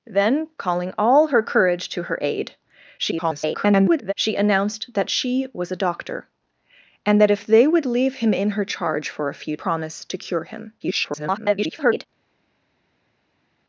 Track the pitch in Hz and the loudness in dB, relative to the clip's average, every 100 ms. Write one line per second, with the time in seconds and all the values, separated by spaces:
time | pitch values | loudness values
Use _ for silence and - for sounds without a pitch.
0 | - 190 202 294 320 - 185 175 180 - | -2 0 2 0 -2 -6 -4 -2 -4 0
1 | 220 277 311 254 226 233 185 180 - 180 | 4 4 6 2 2 2 2 0 -4 -8
2 | 180 170 143 143 - - _ _ - _ | -6 -4 -2 -4 -6 -10 _ _ -20 _
3 | - 165 165 151 156 151 208 196 196 330 | -6 -2 -4 -2 -4 0 2 4 4 2
4 | 175 - - - 208 196 208 214 - 214 | 0 -4 -2 0 2 2 0 -6 -6 -4
5 | 196 - 247 254 262 180 175 180 185 170 | -4 -4 -2 -2 -4 -6 -6 -2 -2 -4
6 | - - _ _ _ _ _ _ _ _ | -8 -12 _ _ _ _ _ _ _ _
7 | - 208 208 208 - 220 285 330 277 240 | 2 4 4 2 6 6 6 4 2 2
8 | 262 269 226 196 208 202 202 - 170 156 | 0 2 0 2 0 -2 -4 -4 -2 -2
9 | 151 - 143 139 - 151 196 165 160 - | -6 -4 -4 -4 -8 -4 -2 -4 -4 -12
10 | - 175 - 170 - - - _ - - | -10 -10 -4 -4 -4 -14 -16 _ -6 -4
11 | - 151 151 202 - 190 214 - 269 - | -4 -6 -4 -2 0 0 -2 0 0 0
12 | - _ _ _ _ _ _ _ _ _ | -6 _ _ _ _ _ _ _ _ _
13 | _ _ _ _ _ _ | _ _ _ _ _ _